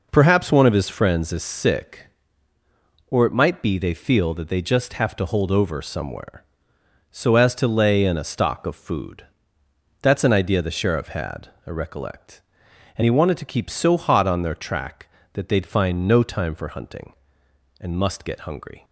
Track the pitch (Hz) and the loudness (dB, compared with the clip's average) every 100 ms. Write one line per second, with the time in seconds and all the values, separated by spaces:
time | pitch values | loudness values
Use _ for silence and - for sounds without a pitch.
0 | _ 147 147 180 - 143 131 101 92 - | _ 4 6 4 4 6 6 4 0 0
1 | 101 85 80 82 - - 117 73 - - | 2 2 -2 -6 -8 -2 0 0 -6 -20
2 | - _ _ _ _ _ _ _ _ _ | -20 _ _ _ _ _ _ _ _ _
3 | _ 131 117 120 156 175 107 95 90 85 | _ 2 2 2 0 0 -2 0 -2 -4
4 | - 120 82 82 82 92 90 123 - - | 0 2 2 -4 -4 -4 0 -2 -2 -4
5 | 113 - 98 107 92 98 95 76 - - | -4 -2 -2 -2 2 2 0 -4 -8 -8
6 | 73 50 50 - _ _ _ _ _ _ | -8 -10 -14 -20 _ _ _ _ _ _
7 | _ - 127 117 123 - 123 110 107 101 | _ -4 2 4 4 2 0 2 4 4
8 | 98 80 73 - 80 64 - - - 80 | 2 0 -6 -2 -2 -2 -10 -10 -8 -8
9 | 50 - - _ _ _ _ _ _ _ | -8 -16 -20 _ _ _ _ _ _ _
10 | 135 143 135 104 92 92 80 - 98 78 | 0 2 4 2 2 0 -2 -4 -4 -4
11 | - 80 52 50 - _ - 80 76 76 | -6 -10 -8 -12 -16 _ -12 -8 -8 -8
12 | 57 50 _ - _ _ _ _ _ - | -12 -14 _ -20 _ _ _ _ _ -2
13 | 117 127 175 175 131 120 95 - 170 175 | 2 4 2 0 -4 -6 -6 -2 0 0
14 | - 117 95 87 85 78 - 78 65 - | 2 0 2 0 -2 -6 -6 -8 -8 -16
15 | - _ _ - 92 101 87 107 95 87 | -20 _ _ -12 -2 -2 0 -2 0 0
16 | 92 120 117 - 85 76 76 - 58 - | 2 2 2 -4 -6 -6 -10 -12 -14 -16
17 | - _ _ _ _ _ _ _ 90 87 | -18 _ _ _ _ _ _ _ -6 -2
18 | 95 - - - - 69 - - _ | -4 -4 -10 -10 -10 -12 -14 -20 _